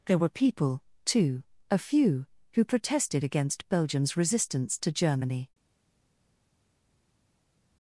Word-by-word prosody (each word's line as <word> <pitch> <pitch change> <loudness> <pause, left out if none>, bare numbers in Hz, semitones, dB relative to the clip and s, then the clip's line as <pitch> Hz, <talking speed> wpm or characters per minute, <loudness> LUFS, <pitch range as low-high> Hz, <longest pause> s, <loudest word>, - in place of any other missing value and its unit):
There 185 - +4
were 170 0 +2
people, 155 - 0 0.2
too, 140 - +2 0.3
a 200 - +4
few, 200 - +2 0.3
who 230 -1 +5
protested 245 - 0
against 140 0 -2
Belgium's 145 -7 0
resistance 170 - +1
to 175 - -2
Germany. 130 -5 -1
160 Hz, 100 wpm, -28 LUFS, 140-210 Hz, 0.3 s, who